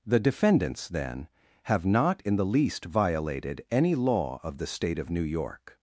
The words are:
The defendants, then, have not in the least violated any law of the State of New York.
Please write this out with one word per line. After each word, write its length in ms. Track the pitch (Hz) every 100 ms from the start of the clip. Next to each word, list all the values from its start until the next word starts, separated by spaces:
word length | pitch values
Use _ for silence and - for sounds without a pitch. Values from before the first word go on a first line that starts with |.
The 140 | 107 117
defendants, 680 | 123 - 214 180 76 - -
then, 400 | 85 67 64 73 _ _ _
have 220 | - 104
not 360 | 90 107 156 190
in 100 | 101
the 100 | 101
least 400 | 98 127 135 -
violated 760 | 87 107 95 80 78 67 69 69 -
any 240 | 123 175
law 460 | 147 127 110 67 65
of 140 | 82 69
the 100 | 78
State 300 | - 87 80
of 120 | 71
New 120 | 85
York. 560 | 80 80 65 - - _ _